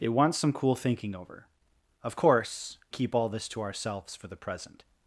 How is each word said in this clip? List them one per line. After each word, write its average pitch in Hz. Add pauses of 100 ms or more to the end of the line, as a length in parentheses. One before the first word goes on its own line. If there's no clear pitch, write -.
It 113
wants 143
some 151
cool 135
thinking 113
over. - (580)
Of 117
course, - (100)
keep 123
all 113
this 107
to 110
ourselves 101
for -
the 92
present - (240)